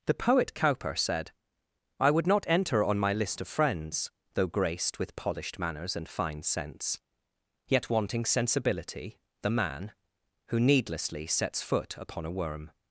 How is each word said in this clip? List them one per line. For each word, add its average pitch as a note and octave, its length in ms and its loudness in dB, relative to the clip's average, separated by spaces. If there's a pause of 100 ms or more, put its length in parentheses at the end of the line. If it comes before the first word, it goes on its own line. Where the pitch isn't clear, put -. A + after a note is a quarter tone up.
The - 80 2
poet - 400 2
Cowper C3+ 420 0
said: - 360 -2 (680)
"I C3+ 100 6
would D3+ 160 4
not F#3+ 220 4
enter E3 360 4
on G2+ 140 2
my G2+ 160 2
list G#2+ 280 -2
of F2+ 60 -6
friends, F2 600 -2 (240)
Though F#2+ 140 2
graced F2 500 0
with - 180 -4
polished - 440 -4
manners E2+ 360 -4
and E2 140 -4
fine D#2 340 -4
sense, - 560 -4 (680)
Yet C3 220 0
wanting A2+ 360 0
sensibility, A2+ 920 0 (220)
the G#2 80 0
man G2 420 -2 (560)
Who A#2 120 0
needlessly G#2+ 680 2
sets - 340 -2
foot - 360 -2
upon - 280 -6
a E2 60 -2
worm." D#2 400 -4 (180)